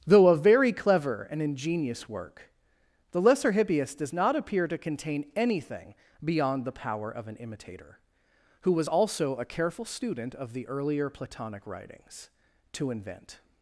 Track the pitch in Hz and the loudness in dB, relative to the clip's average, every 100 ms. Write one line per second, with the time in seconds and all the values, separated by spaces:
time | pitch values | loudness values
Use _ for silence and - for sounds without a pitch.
0 | - 202 180 165 190 240 262 185 202 185 | 8 10 10 8 8 8 6 2 2 2
1 | 143 104 - 151 151 135 151 170 135 117 | 2 -6 -6 -4 -4 -2 -4 -2 -2 -6
2 | - 104 80 - - _ _ _ _ _ | -8 -10 -10 -16 -20 _ _ _ _ _
3 | _ 175 202 269 277 202 208 151 131 - | _ 2 4 4 2 2 2 0 -2 -6
4 | 147 170 202 294 - 196 165 165 170 147 | -6 0 0 0 -2 -2 -2 -4 -6 -6
5 | 156 147 147 - 240 190 - 98 - - | -4 -6 -6 -2 0 -2 -6 -14 -14 -20
6 | _ _ 151 160 135 135 123 - 123 107 | _ _ -4 0 0 -2 -6 -8 -6 -6
7 | 107 120 107 107 117 107 - 87 73 - | -6 -8 -12 -12 -12 -14 -16 -18 -18 -20
8 | _ _ _ _ _ _ 185 165 156 165 | _ _ _ _ _ _ 0 2 2 2
9 | 214 - 147 123 120 - 165 170 226 - | 2 0 -2 -2 -6 -4 -4 -4 -12 -6
10 | 240 123 120 - 127 123 110 139 143 147 | -6 -4 -8 -8 -10 -8 -6 -4 -2 -2
11 | 143 - 127 - 113 101 104 92 98 - | -4 -6 -12 -10 -10 -10 -12 -12 -12 -20
12 | _ - - _ _ _ _ - 139 113 | _ -20 -20 _ _ _ _ -8 -6 -6
13 | 101 92 - - _ _ | -8 -14 -18 -20 _ _